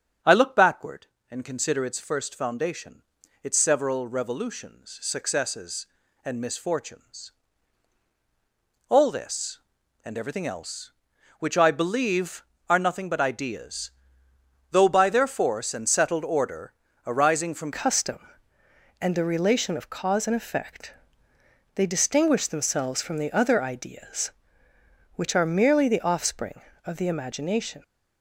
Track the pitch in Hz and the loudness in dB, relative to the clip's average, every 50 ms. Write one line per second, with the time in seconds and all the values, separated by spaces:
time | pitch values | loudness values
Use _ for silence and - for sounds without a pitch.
0 | _ _ _ _ _ 135 139 220 269 269 - 214 190 175 - - - 151 139 143 | _ _ _ _ _ 6 6 6 6 4 6 6 6 6 4 -2 -14 -16 -16 -16
1 | - _ _ _ _ _ 120 127 123 - 131 123 - - 147 135 131 127 - - | -20 _ _ _ _ _ -12 -12 -10 -10 -8 -6 -2 -2 0 0 -2 -4 -6 -8
2 | - - 156 139 131 - - - 139 120 120 120 151 175 156 - - - - - | -6 -6 -6 -6 -6 -8 -8 -6 -6 -4 -2 -4 -4 -4 -4 -8 -14 -18 -20 -20
3 | _ _ _ _ _ _ _ _ - 139 - - - 160 147 131 139 135 131 131 | _ _ _ _ _ _ _ _ -6 -2 0 2 4 4 4 4 2 -2 -2 -2
4 | 127 117 120 127 123 110 120 147 233 240 - - - - 57 62 _ - - - | -4 -4 -4 -4 -2 -2 -4 -4 -4 -8 -8 -12 -16 -16 -20 -20 _ -20 -16 -10
5 | - - - 151 - - - 147 127 - - 113 90 85 - - - _ _ _ | -8 -6 -6 -4 -4 -2 -2 0 -2 -2 -6 -10 -10 -10 -10 -10 -12 _ _ _
6 | _ _ _ _ _ 139 127 117 120 117 - - - 175 170 143 - - - - | _ _ _ _ _ -8 -6 -6 -6 -6 -8 -6 -4 -2 -2 -2 -4 -10 -20 -20
7 | _ _ - - - - _ _ _ _ _ _ _ _ _ _ _ _ _ _ | _ _ -20 -20 -20 -20 _ _ _ _ _ _ _ _ _ _ _ _ _ _
8 | _ _ _ _ _ _ _ _ _ _ _ _ _ _ _ _ _ _ 233 277 | _ _ _ _ _ _ _ _ _ _ _ _ _ _ _ _ _ _ 6 6
9 | 302 247 156 110 62 - - - - - - _ _ _ _ _ _ _ _ _ | 6 4 2 -4 -8 -8 -8 -8 -8 -10 -12 _ _ _ _ _ _ _ _ _
10 | _ 117 110 113 107 135 147 202 180 131 95 85 78 - - - - - _ _ | _ -10 -8 -6 -8 -6 -6 -6 -6 -6 -8 -8 -10 -12 -12 -12 -14 -18 _ _
11 | _ _ _ _ _ _ _ _ - 156 - 180 165 160 151 135 170 180 202 262 | _ _ _ _ _ _ _ _ -4 0 4 6 6 6 6 4 0 0 0 0
12 | 262 220 180 180 185 165 - - _ _ _ _ _ - 170 180 180 180 170 - | 0 2 0 0 -2 -4 -8 -16 _ _ _ _ _ 2 2 4 4 0 -2 -2
13 | 190 180 170 156 139 135 120 - 139 127 104 80 62 - - - - - _ _ | -6 -4 0 0 0 0 0 -4 -6 -6 -6 -8 -12 -12 -12 -12 -12 -12 _ _
14 | _ _ _ _ _ _ _ _ _ _ _ _ _ _ - 185 196 190 165 190 | _ _ _ _ _ _ _ _ _ _ _ _ _ _ 6 6 6 8 6 6
15 | 190 196 185 240 269 262 - - 185 135 107 110 117 - - 120 113 110 - - | 4 6 4 2 2 2 0 0 0 0 0 -2 -6 -6 -6 -4 -2 0 2 2
16 | 160 - 170 160 156 - 165 147 127 104 87 80 92 - _ _ _ _ _ _ | 2 2 2 -4 -2 0 0 0 0 0 -4 -14 -14 -16 _ _ _ _ _ _
17 | _ 123 120 135 143 156 165 147 170 170 151 - 160 151 - - - - - - | _ -4 0 4 4 4 4 2 -2 -6 -8 -8 -10 -10 -8 -2 -2 0 0 0
18 | - - - - - - - _ _ _ _ _ _ _ _ _ _ _ _ _ | -2 -4 -8 -10 -16 -20 -20 _ _ _ _ _ _ _ _ _ _ _ _ _
19 | - 180 175 175 165 170 165 165 175 196 247 247 - - 175 123 - _ - - | -2 0 0 0 0 0 0 2 4 4 4 2 0 -4 -4 -6 -6 _ -12 -6
20 | - 185 196 214 - 220 226 226 - - - - - - _ - - - - _ | -2 0 0 0 0 0 -2 -4 -4 -4 -4 -4 -4 -6 _ -18 -20 -20 -20 _
21 | _ _ _ _ _ _ _ _ _ _ _ _ _ _ _ - 196 175 180 - | _ _ _ _ _ _ _ _ _ _ _ _ _ _ _ -2 0 0 2 0
22 | - - - 294 320 320 285 - - - - 151 139 - - 156 131 131 131 - | 0 2 4 2 4 4 4 2 0 -4 -4 -4 -4 -2 0 0 -2 0 -4 -6
23 | - - 165 151 151 147 - 190 233 - 247 147 131 131 127 123 - 127 - - | -6 -4 -4 -4 -4 0 0 0 2 2 2 0 0 -4 -8 -8 -12 -14 -16 -16
24 | - - - - - - _ _ _ _ _ _ _ _ _ _ _ _ _ _ | -20 -14 -8 -8 -8 -8 _ _ _ _ _ _ _ _ _ _ _ _ _ _
25 | _ _ _ - 170 - - 185 170 165 165 185 226 277 302 294 285 247 220 - | _ _ _ -6 -4 0 2 2 2 4 4 4 4 6 6 4 4 4 2 2
26 | - 175 175 165 - - - - 117 - - - - - _ _ _ - 170 156 | 2 0 0 0 -2 -4 -4 -4 -8 -8 -8 -16 -20 -20 _ _ _ -10 -6 -4
27 | 185 180 170 151 127 127 120 - 143 170 208 233 220 - - 143 _ _ _ _ | -2 -2 -2 -4 -6 -8 -8 -6 -4 -2 -2 -2 -2 -4 -12 -14 _ _ _ _
28 | _ _ _ _ | _ _ _ _